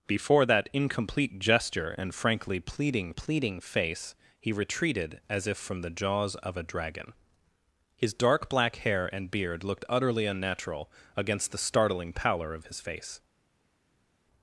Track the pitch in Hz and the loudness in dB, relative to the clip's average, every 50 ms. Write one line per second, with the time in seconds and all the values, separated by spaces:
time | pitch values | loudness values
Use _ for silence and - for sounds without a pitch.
0 | _ - 101 98 - - 147 147 135 120 117 104 - - - 139 143 135 - - | _ 0 0 0 4 6 6 6 8 8 6 4 4 2 0 0 0 0 0 -2
1 | 113 - - 147 143 - 95 95 92 107 113 117 - - - 95 80 82 - - | -2 0 0 0 0 0 -2 0 4 6 6 6 4 0 -4 -2 -4 -4 -4 -4
2 | 95 92 - - - 117 113 104 - - 95 90 - - - - 143 147 127 107 | -6 -6 -4 0 2 2 2 2 -2 -2 -4 -4 -4 -6 -4 0 0 2 2 0
3 | 92 85 82 - - - 156 156 131 107 95 87 - - - 113 90 82 76 - | -2 -2 -8 -8 -4 -2 0 0 0 0 -2 -6 -10 0 2 2 2 2 -2 -6
4 | - - - _ _ _ _ _ - 117 107 104 101 - - - 175 165 131 98 | -8 -14 -16 _ _ _ _ _ -4 -2 0 0 -2 -2 -2 -2 0 0 0 0
5 | 82 78 - - _ - 104 101 92 104 101 - - - 98 90 87 85 85 - | -2 -4 -8 -16 _ -4 -2 -2 0 -2 -4 -4 -4 -6 -6 -4 -4 -6 -4 -2
6 | 98 98 98 104 104 98 90 - - 95 90 90 85 - - 90 80 80 - - | 0 0 2 2 0 -2 -4 -6 -8 -6 -6 -6 -8 -4 -4 -4 -4 -4 -8 -10
7 | - - - _ _ _ _ _ _ _ _ _ _ _ _ _ _ _ _ _ | -14 -14 -18 _ _ _ _ _ _ _ _ _ _ _ _ _ _ _ _ _
8 | - 107 - - 123 120 143 151 - - 135 127 117 117 - - - 117 101 92 | -2 -2 0 4 4 4 4 4 0 0 2 2 2 2 0 -2 0 0 2 2
9 | 90 - - 98 95 90 - 104 95 87 85 82 95 98 98 - - - 117 127 | 0 -2 -4 -6 -6 -4 -2 -2 -2 -2 -4 -4 -4 -4 -4 -4 -2 0 0 2
10 | 131 127 117 113 107 104 98 95 95 95 92 - - 92 82 73 76 _ _ - | 2 2 2 0 0 0 -2 -2 -2 -2 -4 -4 -4 -6 -6 -6 -8 _ _ -20
11 | - - _ 104 98 104 104 101 - - - - - - - 120 110 104 95 87 | -20 -6 _ -2 0 0 0 0 -2 -4 -4 -4 -6 2 4 4 4 4 2 -2
12 | 87 85 - - - 123 101 85 82 78 80 80 78 - - - - - 82 80 | -4 -6 -6 0 2 2 2 2 -2 -4 -6 -8 -10 -14 -16 -12 -10 -10 -10 -10
13 | - - - - _ _ _ _ _ _ _ _ _ _ _ _ _ _ _ _ | -12 -14 -14 -16 _ _ _ _ _ _ _ _ _ _ _ _ _ _ _ _
14 | _ _ _ _ _ _ _ _ | _ _ _ _ _ _ _ _